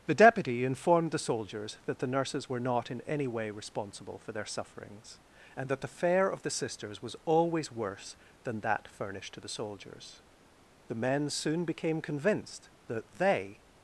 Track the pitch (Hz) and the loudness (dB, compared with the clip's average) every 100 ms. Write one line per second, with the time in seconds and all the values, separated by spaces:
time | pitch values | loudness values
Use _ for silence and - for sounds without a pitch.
0 | - 143 220 214 139 120 127 131 - 170 | 0 10 10 10 -2 0 0 0 4 4
1 | 165 160 - 120 104 107 107 - - 131 | 4 -2 0 -2 -2 -8 -8 -8 -8 -4
2 | 131 135 131 143 - 123 127 120 117 123 | 0 0 0 -4 -4 -2 2 0 0 -8
3 | - 151 135 113 110 104 - 127 101 - | -4 -2 -2 -2 -4 -6 -8 -8 -8 -10
4 | 98 98 - 110 101 - 98 - - 104 | -12 -12 -8 -8 -6 -8 -8 -12 -16 -16
5 | - - - - - - 131 135 135 - | -18 -20 -20 -20 -14 -8 -2 -2 -4 0
6 | 175 180 190 131 151 - 127 - 107 101 | 4 4 4 0 -4 -4 -6 -6 -10 -10
7 | 117 - - 160 170 165 147 117 101 101 | -12 -8 4 4 4 0 -4 -4 -4 -4
8 | - - - - 127 110 113 104 - - | -14 -16 -20 -10 -6 -4 0 -2 -2 -8
9 | 104 98 - - 104 - 107 101 - - | -8 -8 -12 -14 -12 -8 -8 -8 -14 -16
10 | - - - - - - - - - 117 | -18 -20 -20 -20 -20 -20 -20 -20 -8 -2
11 | 123 143 147 - 156 160 160 156 165 160 | 2 2 0 -2 0 0 -2 -2 -2 -2
12 | - 147 170 170 - - - - - 113 | -2 0 2 2 -4 -16 -20 -20 -8 -8
13 | - - 185 147 98 104 - - | -8 0 2 2 -2 -14 -20 -20